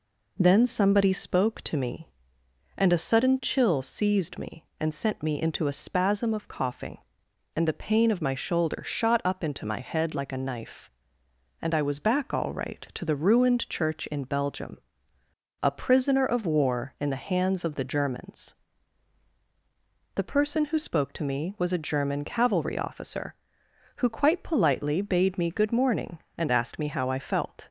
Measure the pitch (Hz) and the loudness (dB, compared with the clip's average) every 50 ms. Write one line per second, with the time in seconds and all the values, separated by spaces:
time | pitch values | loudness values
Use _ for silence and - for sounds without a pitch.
0 | _ _ _ _ _ _ _ - 160 180 185 214 247 240 - - 202 196 196 202 | _ _ _ _ _ _ _ 4 6 6 8 6 4 2 2 2 4 4 4 4
1 | 190 190 190 - - - - 180 196 220 - - - - - 143 131 120 - - | 4 2 0 0 -2 0 0 2 2 0 -2 -4 -6 -4 -2 -2 -2 -2 -6 -8
2 | 160 _ _ _ _ _ _ _ _ _ _ _ _ _ _ - 196 185 175 170 | -12 _ _ _ _ _ _ _ _ _ _ _ _ _ _ 0 2 4 4 2
3 | - - 226 226 247 262 262 262 - - - 269 254 214 160 135 127 - - - | 2 2 4 4 4 4 2 2 0 -2 0 2 4 4 2 0 -2 -4 -4 -2
4 | 208 208 208 202 165 - - - - - - - _ _ _ _ 160 156 151 - | 0 2 2 2 0 -2 -6 -10 -10 -10 -10 -14 _ _ _ _ -4 -4 -4 -2
5 | - 214 - _ - 156 151 - - 160 151 - 160 143 143 - - - - 185 | -4 -4 -2 _ -2 -2 -2 0 -2 -2 -2 0 -2 -2 -2 -4 -8 -4 -2 0
6 | 180 196 208 202 240 226 220 208 - _ - - 139 127 123 - - - - - | 0 0 0 0 -2 -2 -2 -4 -6 _ -6 -4 -4 -4 -4 -6 -10 -10 -10 -12
7 | _ _ _ _ _ _ _ _ _ _ _ 156 170 160 147 _ - - 214 220 | _ _ _ _ _ _ _ _ _ _ _ 0 0 0 -2 _ -2 0 2 4
8 | 233 226 208 175 156 135 135 131 - - 175 170 170 156 - - 135 - - - | 4 2 2 0 -2 -4 -2 -4 -4 -2 0 0 2 0 -2 -6 -6 -8 -4 -2
9 | - 226 233 226 - 185 185 _ - 151 139 - - 107 107 - 127 - - 160 | 0 2 2 2 0 -2 -2 _ -4 -4 -4 -4 -4 -4 -4 -4 -6 -4 -2 -2
10 | 160 160 156 139 139 - 131 127 131 135 123 117 113 - - - - - _ _ | -2 -2 -2 -6 -6 -4 -6 -4 -4 -4 -4 -6 -8 -12 -16 -20 -20 -20 _ _
11 | _ _ _ _ _ _ _ _ _ _ _ _ - 165 165 156 147 143 147 147 | _ _ _ _ _ _ _ _ _ _ _ _ -4 -2 0 0 0 0 -2 0
12 | _ 214 247 294 262 _ - 131 - 139 139 - 50 - - _ - - _ - | _ 0 0 0 -2 _ -4 -2 -2 -2 -4 -6 -6 -6 -8 _ -16 -16 _ -6
13 | 170 151 151 139 151 190 226 247 254 254 247 233 - _ - - 170 156 156 - | -2 -2 -2 2 4 4 4 4 4 4 2 0 -2 _ -4 -2 -2 -2 -2 -4
14 | - - - 143 135 - 139 143 143 143 - - - - - - _ _ _ _ | -8 -6 -4 -6 -4 -2 -2 -2 -2 -2 -4 -6 -10 -10 -10 -16 _ _ _ _
15 | _ _ _ _ _ _ _ _ _ _ _ _ - 139 - - - - 254 262 | _ _ _ _ _ _ _ _ _ _ _ _ -2 -2 -2 -2 2 4 4 4
16 | 254 285 269 269 269 - 240 240 214 175 156 151 139 127 123 120 123 139 _ _ | 4 2 2 2 2 2 0 -2 0 2 2 4 4 4 2 0 -4 -6 _ _
17 | 139 143 135 127 - - 180 180 185 190 190 180 - 165 147 - 127 127 - 147 | -2 -2 -2 -4 -2 -2 0 2 2 2 0 0 -2 -2 -2 -2 -4 -2 0 0
18 | 143 139 123 - - - - - - - - _ _ _ _ _ _ _ _ _ | 0 0 -2 -6 -10 -14 -12 -12 -14 -14 -14 _ _ _ _ _ _ _ _ _
19 | _ _ _ _ _ _ _ _ _ _ _ _ _ _ _ _ _ _ _ _ | _ _ _ _ _ _ _ _ _ _ _ _ _ _ _ _ _ _ _ _
20 | _ _ _ - 190 - - 285 294 - - 311 302 - - 311 - - - 156 | _ _ _ -4 -4 2 2 2 2 2 2 0 0 2 0 -2 0 2 2 0
21 | 139 - _ - 156 139 135 139 151 180 202 - 180 175 180 170 151 - 156 147 | 0 0 _ -4 -4 -2 -2 -2 -4 -4 -2 -2 -2 0 0 -2 -2 0 0 0
22 | 143 139 143 143 147 - - - 240 247 220 170 135 143 - - - - - - | 0 0 0 -2 -4 -4 0 0 2 2 2 0 0 0 -2 -2 -4 -4 -6 -10
23 | - - - - - - - _ _ _ _ _ _ _ _ _ _ _ _ - | -10 -6 -6 -6 -6 -8 -12 _ _ _ _ _ _ _ _ _ _ _ _ -2
24 | - 233 - - - 294 349 - - - 339 247 175 147 139 - - 147 147 180 | -2 -2 0 2 2 2 2 2 -4 -2 2 2 4 4 2 2 0 0 0 0
25 | 202 202 185 175 185 190 185 - 175 170 - - 214 214 233 233 262 269 214 143 | 0 0 2 2 2 2 2 0 -2 -2 0 0 0 0 2 0 2 2 0 0
26 | - - - - _ _ _ - 139 139 123 120 120 - - - 151 147 139 143 | -2 -6 -10 -14 _ _ _ -4 0 2 2 0 0 -2 -4 -4 -4 -4 -2 -2
27 | 131 131 131 131 - - 202 175 - - _ - - - | -2 0 -2 -4 -2 -2 -2 -2 -2 -4 _ -20 -20 -20